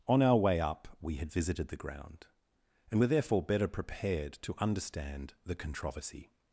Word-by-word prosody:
On 130 +3 +7
our 130 -2 +8
way 100 -6 +5
up 75 -1 -4
we 80 0 -5
had 75 +2 -7
visited 85 -2 -1
the - - -9
ground, - - -12 0.6
and 110 0 +3
were 125 - +7
therefore 135 - +3
better 105 0 +2
prepared 80 -8 -4
to - - -5
understand 75 -9 -3
the - - -4
controversy. 75 -2 -7
90 Hz, 165 wpm, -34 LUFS, 75-110 Hz, 0.6 s, our